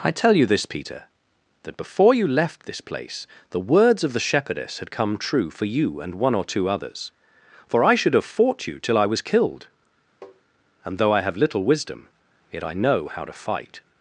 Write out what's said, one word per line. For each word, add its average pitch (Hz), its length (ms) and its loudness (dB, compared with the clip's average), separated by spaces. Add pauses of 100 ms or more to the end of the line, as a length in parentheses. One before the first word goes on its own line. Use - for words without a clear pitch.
"I 156 60 2
tell 214 260 4
you 139 120 6
this, 98 180 2
Peter, - 380 -12 (580)
that - 160 -14
before 202 380 4
you 220 120 0
left 147 380 -2
this - 160 -12
place - 460 -12 (240)
the 90 80 -2
words 185 440 4
of 139 100 -2
the 117 60 -2
Shepherdess - 600 -4
had - 100 -10
come 104 280 -2
true 104 340 -2
for - 140 -4
you 104 360 -2
and 87 140 -10
one 120 180 0
or 98 100 0
two 92 240 -2
others, 92 440 -6 (560)
for 120 160 2
I 226 120 6
should 147 200 2
have 107 100 4
fought - 400 0
you 71 140 -10
till 117 180 0
I 104 80 4
was 107 160 -2
killed, 113 460 0 (1160)
and 92 140 -8
though 107 140 4
I 101 100 2
have 92 140 -4
little 107 280 0
wisdom 98 440 -2 (420)
yet 85 120 -10
I 82 120 -8
know 98 340 0
how 82 160 -10
to - 80 -12
fight." - 480 -8 (200)